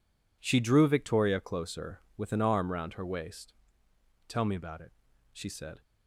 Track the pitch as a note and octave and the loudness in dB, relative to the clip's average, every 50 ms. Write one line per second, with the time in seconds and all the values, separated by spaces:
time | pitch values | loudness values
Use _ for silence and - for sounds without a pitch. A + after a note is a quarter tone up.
0 | _ _ _ _ _ _ _ _ - - - B2+ A#2 A2+ C3 D3 D#3 C#3+ D3 C#3+ | _ _ _ _ _ _ _ _ -2 2 2 2 4 6 6 6 6 6 4 0
1 | - - A#2 A2 G#2+ G2+ F#2+ F#2 - - G2 F2+ E2 - - D#2+ D#2+ D#2 F#2+ - | 0 2 2 4 4 4 2 0 0 -4 -4 -4 -4 -6 -8 -10 -10 -10 -12 -14
2 | - _ _ - G#2 - G#2+ G#2+ G#2+ A2 A2 G2 F#2 F2+ F2+ E2+ D#2+ E2 - - | -20 _ _ -10 -6 -2 0 2 2 4 2 2 0 0 -2 -4 -4 -6 -8 -8
3 | F#2+ F2+ F#2 F2 D#2+ - - - - - _ _ _ _ _ _ _ _ _ _ | -6 -6 -4 -6 -6 -8 -12 -16 -18 -20 _ _ _ _ _ _ _ _ _ _
4 | _ _ _ _ _ - - A#2 A2+ G#2 G2 F2+ E2 E2 D#2+ E2 E2 - _ _ | _ _ _ _ _ -6 -2 -2 0 0 0 -2 -6 -10 -12 -12 -16 -20 _ _
5 | _ _ _ _ _ _ _ - - G2 - - - D#2 F2 - _ _ _ _ | _ _ _ _ _ _ _ -10 -10 -10 -8 -8 -12 -12 -12 -16 _ _ _ _
6 | _ | _